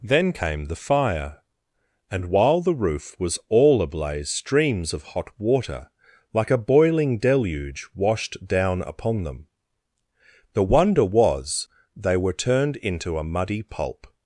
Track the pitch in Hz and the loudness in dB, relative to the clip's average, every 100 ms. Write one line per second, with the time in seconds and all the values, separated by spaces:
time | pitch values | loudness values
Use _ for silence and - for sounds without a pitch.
0 | 107 143 185 - 82 76 73 82 - 143 | 2 2 2 -2 -4 -4 -6 -10 0 2
1 | 131 82 71 71 _ _ _ _ _ _ | 2 -2 -6 -14 _ _ _ _ _ _
2 | _ 95 87 95 120 170 180 151 95 73 | _ -8 0 2 4 2 0 0 0 -2
3 | - - 90 - _ 110 147 127 80 80 | -8 -6 -6 -6 _ 4 6 4 0 -4
4 | 76 73 73 - - 139 156 101 80 78 | -4 -6 -6 -8 0 0 2 0 -4 -8
5 | - 90 - - 104 131 - 65 - _ | -6 -8 -8 -6 0 0 -2 -10 -12 _
6 | _ _ _ 110 107 127 107 139 160 160 | _ _ _ -2 2 0 4 4 6 2
7 | 147 113 127 135 104 76 71 69 - 92 | 0 0 2 2 0 -4 -8 -12 -16 -2
8 | 98 113 - - 95 92 95 92 76 - | 0 0 -6 -12 -2 0 0 -2 -6 -6
9 | 117 113 80 65 73 _ _ _ _ _ | -4 -4 -6 -10 -16 _ _ _ _ _
10 | _ _ _ _ _ 110 98 139 196 180 | _ _ _ _ _ -2 4 4 4 2
11 | 98 110 104 69 67 - - _ _ - | 4 4 4 2 -6 -10 -10 _ _ -6
12 | 98 92 92 92 127 127 147 139 104 87 | 0 0 0 -2 -2 0 0 -4 -6 -4
13 | 90 80 78 87 95 104 110 - 69 - | -4 -4 -4 -4 -4 -6 -8 -6 -6 -8
14 | - _ | -20 _